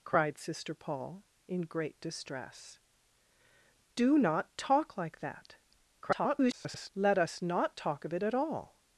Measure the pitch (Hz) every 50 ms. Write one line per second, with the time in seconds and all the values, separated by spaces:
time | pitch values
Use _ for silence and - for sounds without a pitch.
0 | _ - - 170 156 151 143 - - - 156 - - - 160 _ - - 151 131
1 | 127 135 165 196 _ _ _ _ _ - 185 180 170 160 - 165 156 143 - _
2 | - 165 160 - - - 143 131 117 - - - - - - _ _ _ _ _
3 | _ _ _ _ _ _ _ _ _ _ _ _ _ _ _ _ _ _ _ -
4 | 240 262 294 302 233 165 156 175 196 _ _ - - - 269 285 311 - - -
5 | 170 160 - - - 139 - - - - - - _ _ _ _ _ _ _ _
6 | - - 196 - 180 247 285 - 269 247 - - - 147 - - - - _ 196
7 | 196 202 202 190 170 156 - - 180 175 175 202 285 320 _ - - 175 147 143
8 | - 160 170 180 208 214 240 254 294 320 226 113 - - _ _ _ _ _